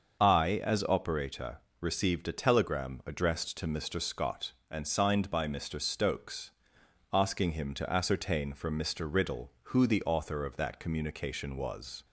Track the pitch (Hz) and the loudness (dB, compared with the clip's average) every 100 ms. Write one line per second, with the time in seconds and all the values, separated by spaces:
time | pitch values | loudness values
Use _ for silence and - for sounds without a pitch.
0 | _ _ 101 87 82 101 - 107 - 92 | _ _ 6 6 4 0 0 0 2 2
1 | - 78 69 - 62 64 _ _ 85 - | 2 -2 -2 -6 -8 -8 _ _ -2 2
2 | 95 85 - 78 135 120 - 71 65 65 | 2 2 -2 0 4 4 4 -2 -4 -8
3 | 69 - 87 80 - - 82 76 - 87 | -8 0 2 2 -4 -4 -2 -2 -4 -4
4 | - - 71 - - _ _ 78 76 - | -6 -2 -4 -4 -12 _ _ -6 -2 2
5 | 101 101 92 82 78 71 - 76 - - | 4 4 2 -2 -2 -4 -6 -6 -4 0
6 | 104 65 - - - _ _ _ _ _ | 0 0 -8 -12 -12 _ _ _ _ _
7 | _ 98 98 - 90 80 69 69 - 90 | _ 2 2 2 0 0 -4 -4 0 0
8 | - 95 - 78 71 73 80 78 80 - | 2 0 2 0 -2 -4 -2 -2 -2 -4
9 | 80 90 90 62 62 _ - 127 123 104 | 0 0 0 -4 -8 _ -2 2 4 2
10 | - 82 - 73 71 - 76 - 85 80 | 2 0 0 -4 -4 -2 -4 -4 -2 -2
11 | 78 - 71 - 71 67 64 50 - - | -2 -4 -6 -6 -8 -6 -6 -6 -12 -14
12 | _ | _